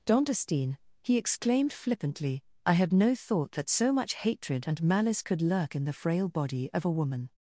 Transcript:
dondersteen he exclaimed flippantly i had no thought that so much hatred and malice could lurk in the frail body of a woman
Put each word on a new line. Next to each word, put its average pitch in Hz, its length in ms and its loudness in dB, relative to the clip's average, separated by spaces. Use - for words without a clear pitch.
dondersteen 202 680 2
he 247 140 2
exclaimed 254 540 0
flippantly 143 720 -4
i 180 80 4
had 175 180 4
no 208 240 4
thought 175 380 -2
that - 180 -4
so 247 220 2
much 269 220 -2
hatred 139 520 -4
and 156 160 -2
malice 208 400 2
could 165 200 -2
lurk 165 340 0
in 139 100 -2
the 147 120 -4
frail 175 320 -2
body 135 440 -4
of 180 120 -4
a 170 60 0
woman 131 380 -2